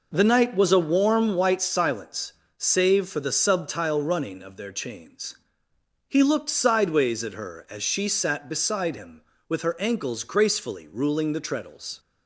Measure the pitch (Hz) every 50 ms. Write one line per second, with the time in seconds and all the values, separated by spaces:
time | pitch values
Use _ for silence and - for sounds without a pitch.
0 | _ _ 170 156 208 220 240 247 240 247 240 185 196 165 190 185 165 151 165 185
1 | 202 214 220 226 226 220 196 175 185 190 190 185 - - - 180 170 156 127 101
2 | 87 - - - - - _ _ _ _ _ _ - - - 185 185 185 196 202
3 | 185 175 - 151 135 139 120 - - 202 190 175 160 135 - 165 165 156 151 151
4 | 143 151 175 170 139 101 92 92 92 95 95 95 101 98 98 - - 131 107 90
5 | 82 - _ _ - - - _ _ _ _ _ _ _ _ _ _ _ _ _
6 | _ _ - 277 277 277 302 294 285 - - - - 240 226 220 208 170 156 151
7 | 135 120 113 107 117 107 - 104 107 92 85 82 78 - 101 107 - - - 196
8 | 202 202 - - - 160 147 143 147 131 156 147 - - 214 196 180 170 139 110
9 | 95 85 80 - _ _ _ _ _ _ 165 151 - 165 170 - 190 226 240 202
10 | - 127 117 - - - - 202 214 208 - - - 123 101 87 78 76 85 110
11 | 139 147 147 156 156 151 151 151 143 - 143 117 92 78 76 - - - - -
12 | _ _ _ _ _